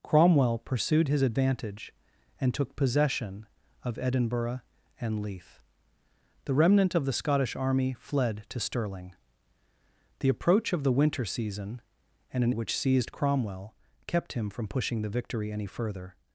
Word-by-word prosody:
Cromwell 150 -7 +6
pursued 150 +7 +1
his 145 0 +2
advantage, 125 -5 -1 0.5
and 125 -2 +1
took 140 -2 -3
possession 125 -7 0 0.4
of 120 -3 -4
Edinburgh 125 -1 -1 0.4
and 110 -3 -2
Leith. 95 -4 -9 0.9
The 135 - -1
remnant 185 +6 +5
of 165 -5 +2
the 135 - 0
Scottish 140 -4 +1
army 130 0 +1
fled 125 -4 -2
to 125 - -5
Stirling. 95 -6 -4 1.1
The 135 - +2
approach 185 +10 +3
of 165 -5 0
the 135 - +4
winter 140 -1 +2
season, 105 +2 -5 0.5
and 125 -1 +1
an 120 +1 +3
which 115 -2 -1
seized 130 -3 +2
Cromwell, 110 -8 -2 0.3
kept 170 0 -1
him 110 -4 -3
from 110 +2 -6
pushing 115 +1 -2
the 105 - -3
victory 110 -1 -4
any 105 -1 -4
further. 95 -3 -7
125 Hz, 145 wpm, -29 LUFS, 110-135 Hz, 1.1 s, Cromwell